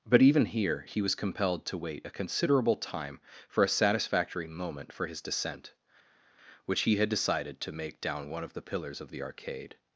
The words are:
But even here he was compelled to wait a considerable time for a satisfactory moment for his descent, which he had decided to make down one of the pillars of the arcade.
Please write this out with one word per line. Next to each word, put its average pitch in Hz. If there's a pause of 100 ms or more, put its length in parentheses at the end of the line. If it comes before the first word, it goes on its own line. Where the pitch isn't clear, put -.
But 120
even 139
here 87
he -
was 98
compelled 92
to -
wait 80
a -
considerable 120
time 73 (300)
for 107
a 98
satisfactory 95
moment 80
for 87
his 82
descent, - (920)
which -
he 107
had 107
decided 78
to 80
make 80
down 73
one 82
of 80
the -
pillars 78
of 71
the 69
arcade. 67 (180)